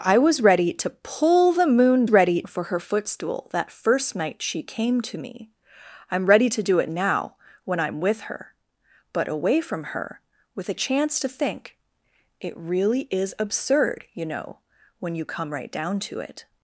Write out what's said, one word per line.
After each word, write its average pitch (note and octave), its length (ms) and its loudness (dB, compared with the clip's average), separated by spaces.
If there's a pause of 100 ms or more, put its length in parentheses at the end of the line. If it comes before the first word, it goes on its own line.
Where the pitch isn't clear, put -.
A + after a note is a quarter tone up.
I F#3+ 140 4
was C#4 240 4
ready F3+ 320 4
to - 160 -6
pull F4 640 4
the F4 140 2
moon B3+ 420 4
ready F3+ 380 4
for F3 180 -6
her F3 140 -4
footstool - 720 -6
that E3+ 180 -4
first - 440 0
night D#3+ 260 -6
she - 220 -6
came A#3+ 380 -2
to - 180 -10
me. - 320 -14 (580)
I'm F#3 160 -2
ready G#3+ 240 8
to A3 140 -2
do F3+ 160 4
it D3+ 100 -2
now E3+ 460 -2 (280)
when F3+ 160 -2
I'm D3+ 220 -4
with G#3+ 200 0
her. - 340 -14 (580)
But E3+ 140 -2
away F3+ 340 0
from D#3+ 240 -8
her, - 360 -8 (340)
with F#3 120 -8
a G3+ 60 -6
chance C#4+ 460 -2
to C4 100 -4
think, - 480 -6 (640)
it - 160 -8
really F#3+ 540 0
is F#3+ 260 -2
absurd, A3+ 760 0
you E3 120 -6
know, D3+ 320 -8 (420)
when E3+ 160 -6
you D#3+ 100 -6
come D3+ 280 -6
right C#3 180 -8
down F3+ 300 -4
to - 200 -8
it. - 240 -14 (220)